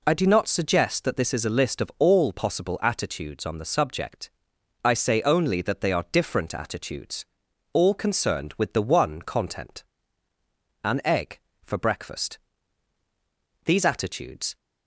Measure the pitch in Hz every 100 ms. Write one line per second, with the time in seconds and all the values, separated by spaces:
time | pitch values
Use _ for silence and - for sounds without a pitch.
0 | 156 160 190 214 - - 160 175 110 -
1 | 135 123 123 123 113 117 131 - 104 _
2 | 160 196 131 - 104 - 92 87 113 120
3 | 95 - 76 71 82 80 80 - 143 -
4 | 65 - - _ _ _ _ _ 120 120
5 | - 110 127 170 156 90 90 98 101 87
6 | - - 165 104 80 - 76 85 - 71
7 | - - - _ _ _ _ 165 180 202
8 | 208 196 - 76 73 - 107 110 107 170
9 | 95 78 - 123 92 - - - _ _
10 | _ _ _ _ _ _ _ _ 104 123
11 | - 143 73 - _ _ - 101 113 104
12 | - - - - _ _ _ _ _ _
13 | _ _ _ _ _ _ - 185 165 131
14 | 92 - 64 - - - _ _